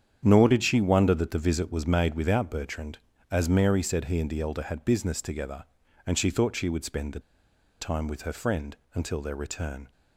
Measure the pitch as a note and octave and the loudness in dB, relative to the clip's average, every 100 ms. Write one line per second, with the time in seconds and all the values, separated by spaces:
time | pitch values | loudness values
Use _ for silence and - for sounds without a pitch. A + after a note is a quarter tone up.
0 | _ _ - G#2 A2+ A#2+ - B2+ F#2+ F#2+ | _ _ 6 8 8 6 2 2 4 4
1 | F#2+ E2+ E2 F2 E2+ D#2+ F2 E2 D#2 F2 | 6 4 0 0 0 0 -2 -4 0 2
2 | E2+ D#2+ D#2+ A2 F2+ D2+ C#2 - D2+ D#2 | 0 0 0 0 -2 -8 -8 -10 -12 -14
3 | _ _ _ F2+ E2 F#2+ G2 G2 F2 F2 | _ _ _ -2 4 4 4 2 0 -4
4 | C#2+ F2 D2+ D#2 D#2 D2+ D#2 D2+ - A2+ | -2 -2 -2 -4 -4 -6 -8 -6 0 0
5 | F2+ D#2 - D2+ C#2 C#2 - _ _ _ | 0 -6 -8 -8 -8 -12 -16 _ _ _
6 | - F2+ - - A#2 - F2+ E2 - D2 | -4 0 0 2 0 0 -4 -4 -6 -8
7 | D2 C#2 _ _ _ _ _ _ - D#2+ | -8 -10 _ _ _ _ _ _ -6 -4
8 | D#2 D2+ D#2+ - A#2+ F2+ C#2+ - _ F2 | -4 -6 -8 -6 -2 -2 -4 -14 _ -6
9 | D#2+ D#2 D2 C#2+ D2 - D#2+ C2+ C#2 _ | -4 -6 -6 -8 -8 -6 -8 -8 -16 _
10 | _ | _